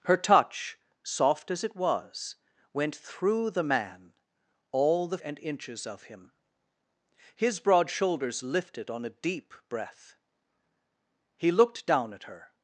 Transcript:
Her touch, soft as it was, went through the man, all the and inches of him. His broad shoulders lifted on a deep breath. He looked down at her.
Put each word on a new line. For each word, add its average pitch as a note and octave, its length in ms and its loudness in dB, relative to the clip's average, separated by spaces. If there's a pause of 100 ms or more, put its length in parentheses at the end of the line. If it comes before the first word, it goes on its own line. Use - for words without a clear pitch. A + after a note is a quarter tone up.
Her F3+ 120 6
touch, - 600 4 (260)
soft - 480 0
as F3+ 120 -4
it A3 120 -6
was, E3 600 -4 (380)
went D3 220 -2
through A3 560 -2
the F3+ 120 -2
man, F#2+ 500 -4 (580)
all D#3+ 360 2
the F3+ 160 -6
and D3 160 -10
inches C3 480 -10
of G#2+ 160 -14
him. F#2+ 280 -20 (1040)
His A3 240 0
broad F3 300 4
shoulders C3+ 540 -2
lifted C3 480 -6
on A#2 140 -8
a A#2 40 -6
deep E3 440 -8 (160)
breath. - 460 -10 (1200)
He E3+ 140 2
looked A3+ 340 4
down B2 280 2
at F#2+ 120 -18
her. F#2 260 -18 (120)